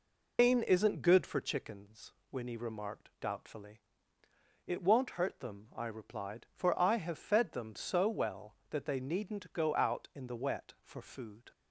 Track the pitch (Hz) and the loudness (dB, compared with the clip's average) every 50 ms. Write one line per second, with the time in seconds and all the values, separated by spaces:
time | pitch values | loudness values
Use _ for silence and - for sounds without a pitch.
0 | _ _ _ _ _ _ _ - 240 240 254 247 - - 185 175 202 208 - 160 | _ _ _ _ _ _ _ 4 6 6 6 4 4 4 4 4 4 2 2 2
1 | 117 170 180 185 139 - - 139 - - - 135 - - 107 101 101 104 110 - | 4 6 6 6 4 2 -4 -4 -2 -2 -4 -4 -4 -6 -12 -12 -14 -18 -18 -20
2 | - - _ _ _ _ - 131 120 123 120 110 117 113 110 107 107 101 107 _ | -20 -20 _ _ _ _ -6 -6 -4 -4 -6 -4 -4 -6 -4 -4 -6 -6 -6 _
3 | _ - _ _ - 110 101 98 _ - - 110 101 104 107 - _ _ _ _ | _ -20 _ _ -4 -4 -4 -4 _ -14 -14 -14 -14 -14 -18 -20 _ _ _ _
4 | _ _ _ _ _ _ _ _ _ _ _ _ _ - 175 - 175 180 214 247 | _ _ _ _ _ _ _ _ _ _ _ _ _ -6 -6 0 4 4 4 4
5 | 269 - - - 175 190 - _ - 117 101 101 104 113 - - 117 117 104 110 | 4 0 -2 -2 -2 -2 -2 _ -10 -10 -10 -10 -14 -14 -8 -6 -6 -4 -6 -8
6 | - - - 110 101 98 107 113 - _ _ - - 180 - - 180 190 226 220 | -12 -8 -6 -6 -6 -6 -8 -10 -14 _ _ 0 0 0 2 4 2 2 2 0
7 | 160 175 160 - - - 202 226 233 165 - 127 113 110 104 - - - - 175 | -2 -6 -8 -8 0 2 4 4 4 2 -4 -6 -6 -6 -8 -8 -6 0 2 2
8 | 190 226 214 156 120 107 95 98 101 104 _ _ _ _ - 143 - - 139 131 | 2 2 2 0 0 0 -2 -6 -14 -16 _ _ _ _ -6 -4 -2 -2 -4 -2
9 | 127 135 160 202 214 185 214 202 - - _ - 160 160 - - 131 117 120 - | -2 -2 -2 -2 -2 -4 -6 -8 -8 -8 _ 0 0 2 4 2 2 2 0 -2
10 | - - _ 143 131 120 120 117 123 139 117 104 _ - - _ _ - - 120 | -6 -14 _ -12 -8 -6 -4 -2 -2 -2 -2 -4 _ -14 -20 _ _ -12 -12 -12
11 | - - - - 120 110 104 113 _ - _ _ _ _ | -12 -10 -12 -10 -10 -10 -12 -16 _ -20 _ _ _ _